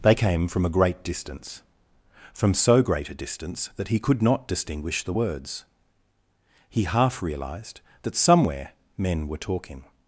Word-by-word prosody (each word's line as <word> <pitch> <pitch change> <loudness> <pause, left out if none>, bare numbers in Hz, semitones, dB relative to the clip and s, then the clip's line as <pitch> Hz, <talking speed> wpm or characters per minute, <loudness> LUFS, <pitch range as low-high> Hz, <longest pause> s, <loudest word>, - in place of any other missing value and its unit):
They 110 +1 +7
came 90 -8 +1
from 90 +1 -1
a - - 0
great 90 +1 +2
distance - - -9 0.7
from 100 -2 +2
so 120 +6 +6
great 90 - -2
a - - -11
distance - - -7
that 100 0 -7
he 110 -1 +1
could 130 +2 +1
not 125 +3 +2
distinguish 80 -3 -3
the 90 - -5
words. 95 - -4 1.0
He 110 - -1
half 125 +4 +1
realized 70 -4 -8 0.2
that - - -6
somewhere, 85 - +4 0.2
men 85 -5 -2
were 75 +1 -7
talking. 75 -7 -7
90 Hz, 155 wpm, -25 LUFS, 80-115 Hz, 1.0 s, They